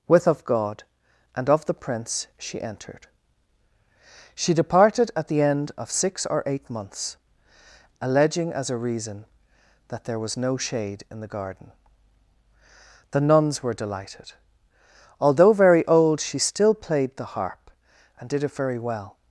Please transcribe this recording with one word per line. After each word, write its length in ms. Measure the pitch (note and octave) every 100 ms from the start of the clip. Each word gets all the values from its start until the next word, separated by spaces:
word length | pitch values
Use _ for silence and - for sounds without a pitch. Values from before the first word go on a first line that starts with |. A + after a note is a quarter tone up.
| -
With 200 | E3+ F3
of 160 | D3+
God, 400 | - A#2 G#2 G#2+ - _ _ _ _
and 140 | - B2+
of 160 | D#3
the 80 | -
Prince, 540 | E3+ - A2+ A#2 - - _
she 240 | - -
entered. 460 | A2+ G#2+ - - - _ _ _ _ _ _ _ _ _ _ - -
She 180 | - -
departed 580 | E3 D#3+ F3+ G#3+ A#3 A#3
at 120 | - D#3
the 140 | D3+
end 300 | D3 C#3+ D3 -
of 140 | A#2
six 340 | - F#3 -
or 180 | - D3+
eight 240 | C#3 C#3 -
months, 480 | A2+ G2+ - - - _ _ _ _ _ - _ _
alleging 500 | B2+ C3 D#3 F3 E3
as 180 | - C3
a 80 | A#2+
reason, 480 | A#2+ A#2 A2 G2+ G#2+ _ _ _ _ _ _
that 160 | A#2
there 140 | - A2+
was 180 | A2 B2
no 180 | B2+
shade 480 | C3 - B2+ G2+ G2+ -
in 80 | A2
the 80 | G#2+
garden. 440 | G#2+ F#2+ F#2 - _ _ _ _ _ _ _ _ _ _ - - - _
The 80 | C#3+
nuns 420 | D3 D#3 D3+ C#3
were 120 | B2
delighted. 580 | A2 G#2+ F#2+ G2 - - - _ _ _ _ _ _ _ _
Although 320 | C#3+ C#3 G3
very 340 | G3+ F#3+ E3+
old, 360 | - E3 D#3+ D3+
she 180 | - C#3
still 340 | - - G#3
played 440 | G#3+ - D3+ C3 -
the 180 | A2+
harp, 340 | - F#2 - _ _ _ _ _ _
and 120 | B2
did 120 | C#3+
it 120 | C#3+
very 260 | - C3+ A#2+
well. 380 | A#2+ A2 F#2+ _ _